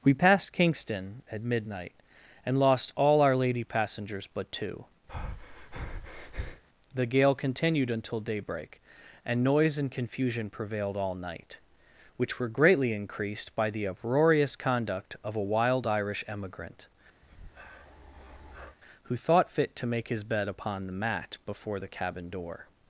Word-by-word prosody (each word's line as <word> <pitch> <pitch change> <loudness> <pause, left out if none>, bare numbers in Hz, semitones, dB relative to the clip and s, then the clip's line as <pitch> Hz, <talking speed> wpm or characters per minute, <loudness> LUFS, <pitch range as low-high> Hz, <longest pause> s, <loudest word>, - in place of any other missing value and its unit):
We 140 0 +7
passed 185 +7 +6
Kingston 115 - 0
at 110 0 -8
midnight, 110 -7 -4 0.5
and 130 +2 +1
lost 135 -1 +4
all 145 +1 +6
our 135 -2 +6
lady 125 -2 +1
passengers 105 -3 -3
but - - -7
two. - - -6 2.1
The 130 -1 0
gale 135 +3 +5
continued 135 0 0
until 115 0 -3
daybreak, 105 -2 -7 0.4
and 120 0 0
noise 150 +3 +4
and 140 -2 -1
confusion 120 -3 -3
prevailed 105 -2 -5
all 95 -2 -2
night, 90 -2 -10 0.6
which 125 - -2
were 125 -2 -3
greatly 135 0 +6
increased 105 0 -5
by 110 -1 +1
the 105 -2 -4
uproarious 145 - +3
conduct 110 -6 -2
of 105 +1 -7
a 105 - -1
wild 115 +4 +2
Irish 105 -1 -1
emigrant, 100 -4 -11 2.2
who 125 - -4
thought 165 +8 +4
fit 145 - -1
to 125 - -2
make 115 -1 -3
his 115 -4 -3
bed 105 -1 -2
upon 100 0 -6
the 95 - -9
mat 110 +3 -4
before 105 0 -7
the 95 0 -8
cabin 90 -2 -7
door. 85 -2 -10
115 Hz, 135 wpm, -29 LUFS, 100-130 Hz, 2.2 s, We